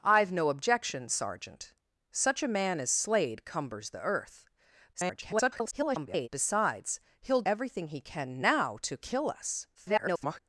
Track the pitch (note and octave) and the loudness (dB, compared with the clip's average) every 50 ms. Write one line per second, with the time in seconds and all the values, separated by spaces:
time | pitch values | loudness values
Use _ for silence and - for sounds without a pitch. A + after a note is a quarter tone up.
0 | - G3+ G#3+ G#3+ G#3 F3+ F#3 F3 D#3+ D3 C#3 C#3 - A#3 A#3+ A#3 - - - C3+ | 6 8 8 8 6 4 2 2 4 4 2 2 4 4 4 4 2 -4 -6 -6
1 | B2 A2 - - A#2 G2+ F2+ F2+ - G#2 E2 - - - _ _ _ _ _ _ | -4 -2 -2 -2 -2 -4 -4 -6 -10 -14 -12 -16 -16 -16 _ _ _ _ _ _
2 | _ _ - - - C4 C4+ - D#4 B3+ A3 G3 G3 F#3+ F3+ D#3 B2+ - - - | _ _ -2 0 0 2 2 0 -2 0 0 0 2 0 0 -2 0 0 0 0
3 | - G3+ A3 G#3+ E3 B2 A2 G#2 _ - - E3 D3 B2 G#2+ G#2 G#2+ - - - | 2 2 4 4 4 2 -2 -8 _ -6 -4 -4 -4 -4 -6 -8 -10 -10 -10 -4
4 | G#2 E3+ G3+ D#3+ - - - - - _ _ _ _ _ _ - - _ _ - | -2 0 0 0 -2 -6 -20 -20 -20 _ _ _ _ _ _ -20 -20 _ _ -2
5 | F3+ F3+ - - - - F#3+ A3 B3 B3+ - - A#3 - - - D4 D#4 C4 D#3 | -2 -2 -2 -6 -8 0 2 2 2 2 0 -2 -6 -6 -2 -2 0 0 0 -2
6 | D3 - - E3 B2+ A#2 - C3+ - - G3+ G#3+ G#3+ E3 A#2 G2+ A2+ - - - | -4 -2 -2 -4 -2 -2 -4 -4 -2 2 2 2 2 2 0 -2 -6 -8 -8 -8
7 | _ _ _ _ - - C4 B3+ G3+ F#3 G#3+ G#3+ C4 B3 - G3 E3+ D3+ D#3 C#3 | _ _ _ _ -2 0 0 2 4 2 0 0 -2 -6 -4 -6 -6 -6 -8 -10
8 | - - - D#3+ C#3 B2+ B2+ B2+ C3 A3 D4+ D4 F#3 B2+ G#2 A2 - - C#3+ - | -10 -8 -6 -6 -6 -4 -4 2 2 4 4 4 2 -2 -4 -6 -6 -8 -8 -8
9 | - - A#3 C4 D#4 - - - - - - - - _ _ - - F3+ G#3 - | -6 -4 -2 -2 -2 -2 -4 -6 -8 -8 -8 -8 -10 _ _ -20 -4 0 0 2
10 | - G3+ F3 - - D3 D#3+ - _ | 2 2 -2 0 -2 -6 -6 -6 _